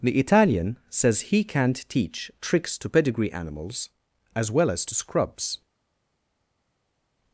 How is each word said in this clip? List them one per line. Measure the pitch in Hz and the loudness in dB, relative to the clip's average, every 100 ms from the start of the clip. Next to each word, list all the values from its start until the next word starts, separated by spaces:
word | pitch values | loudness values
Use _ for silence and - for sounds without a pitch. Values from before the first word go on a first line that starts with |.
The | 123 131 | 2 2
Italian | 135 208 208 95 90 123 _ | 4 6 6 2 0 -4 _
says | - 123 110 - | 0 2 2 0
he | 208 | 0
can't | 208 143 127 127 - | 0 0 0 0 -2
teach | 139 95 - - _ | -2 -2 -6 -14 _
tricks | - 170 - - | -2 -2 -2 -8
to | 104 | 0
pedigree | 160 143 113 107 | 2 2 0 -2
animals | 87 80 76 85 127 - _ _ _ _ | -4 -8 -8 -10 -10 -12 _ _ _ _
as | 113 110 | -4 0
well | 127 160 | 2 2
as | 87 | -2
to | - - | -4 -6
scrubs. | - 170 101 - - - _ _ _ _ _ _ _ _ _ _ _ _ _ _ _ _ _ | -2 -2 -2 -4 -10 -10 _ _ _ _ _ _ _ _ _ _ _ _ _ _ _ _ _